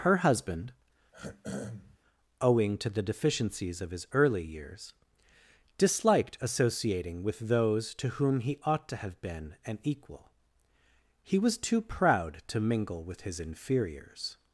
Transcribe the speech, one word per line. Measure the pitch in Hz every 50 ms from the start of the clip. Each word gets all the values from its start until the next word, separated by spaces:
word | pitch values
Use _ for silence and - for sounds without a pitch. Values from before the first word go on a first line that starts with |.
Her | - 180 196
husband, | 180 180 160 123 - - - 85 82 95 123 - _ _ _ _ _ _ _ _ - - 76 - _ _ - 65 - - - 113 98 - - - _ _ _ _ _ _ _ _ _
owing | 127 127 120 117 107 101 104 101
to | - 117
the | 98 107
deficiencies | 98 101 104 - - 156 - - 117 101 - - 101 87 87 -
of | 95 85
his | 90 85 - _
early | - 135 147 143 113 92 82
years, | 80 78 78 73 - - - - - _ _ _ _ _ _ _ _ _ - _ _ _ _ _ _ _
disliked | - 190 190 - - - 220 208 143 - - - -
associating | - 117 - - 131 117 - - - 113 98 90 80 85 85 87 92
with | 107 104 -
those | 113 107 120 117 113 110 107 110 110 - -
to | - - 123
whom | - - 143 135 139 131
he | 110 135 139 -
ought | - 151 156 156 - -
to | 131
have | 107 - 98 90 _
been | - 92 82 80 78 76 - _ _
an | - 110 -
equal; | - 147 143 - - - 82 - - - _ _ _ _ _ _ _ _ _ _ _ _ _ _ _ _ _ _
he | _ - 185
was | 190 214 240 220 -
too | - - 226 226
proud | 220 - - - 190 170 127 95 85 80 73 - _
to | - - 113
mingle | 107 113 117 110 104 - 87 85
with | 82 90 87 -
his | - 101 85 85
inferiors. | 82 78 78 - - - 131 127 110 85 73 67 - - - - - - - _ _ _